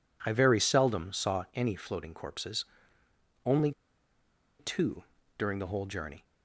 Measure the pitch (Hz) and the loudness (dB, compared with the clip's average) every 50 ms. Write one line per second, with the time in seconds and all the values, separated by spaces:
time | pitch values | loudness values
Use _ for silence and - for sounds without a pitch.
0 | _ _ _ _ - 113 110 117 131 131 120 104 - - - 135 135 127 107 87 | _ _ _ _ -4 0 2 6 6 6 6 6 4 4 4 6 4 4 2 0
1 | 82 95 - - - 104 95 92 87 - _ - 123 120 98 87 - - 104 87 | -4 -6 -6 -2 -2 0 0 0 -2 -4 _ -2 -2 -2 -2 -4 -6 -6 -6 -6
2 | 78 80 80 - - 73 - - - - 110 - - _ - - _ _ _ _ | -6 -10 -12 -10 -12 -10 -10 -10 -10 -6 -6 -8 -8 _ -18 -20 _ _ _ _
3 | _ _ _ _ _ _ _ _ _ 123 135 151 151 147 143 _ _ _ _ _ | _ _ _ _ _ _ _ _ _ 2 2 4 2 0 -2 _ _ _ _ _
4 | _ _ _ _ _ _ _ _ _ _ _ _ - - - - - 110 - - | _ _ _ _ _ _ _ _ _ _ _ _ -10 -6 -2 0 0 0 -2 -6
5 | - _ _ _ _ _ _ - 110 101 98 98 98 85 104 101 98 98 98 95 | -16 _ _ _ _ _ _ -4 -4 -2 -2 -4 -4 -2 -2 -4 -4 -4 -6 -6
6 | 78 78 69 - _ _ _ _ | -8 -8 -10 -16 _ _ _ _